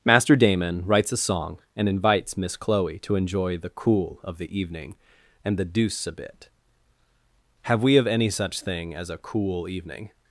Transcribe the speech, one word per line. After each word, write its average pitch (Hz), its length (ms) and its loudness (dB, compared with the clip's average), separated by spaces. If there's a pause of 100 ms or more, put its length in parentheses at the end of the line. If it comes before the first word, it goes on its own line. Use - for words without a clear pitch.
Master 120 320 6
Damon 90 500 2
writes 104 260 2
a - 60 -4
song, 82 400 -4 (180)
and 104 120 0
invites 98 500 0
Miss 90 200 -4
Chloe 95 420 -2
to - 160 -2
enjoy 92 420 -2
the 82 120 -10
cool 92 540 0
of 87 140 -10
the 87 200 -8
evening, 82 380 -6 (500)
and 101 120 0
the 90 80 -2
deuce 98 420 -2
a 85 40 -6
bit - 380 -16 (1120)
have 117 200 2
we 135 140 6
of 123 100 4
any 113 220 2
such 98 320 -4
thing 85 340 -6
as 87 140 -8
a 82 80 -8
cool 95 500 -4
evening. 90 420 -10 (220)